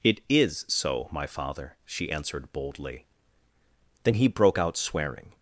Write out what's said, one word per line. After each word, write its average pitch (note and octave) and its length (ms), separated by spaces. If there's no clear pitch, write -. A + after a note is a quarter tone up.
"It A2 240
is C3+ 400
so, B1+ 440
my D2 160
father," C#2+ 480
she - 260
answered C#2+ 440
boldly. C#2 540
Then A#2 80
he A#2+ 160
broke G2+ 280
out E2+ 200
swearing. C#2+ 640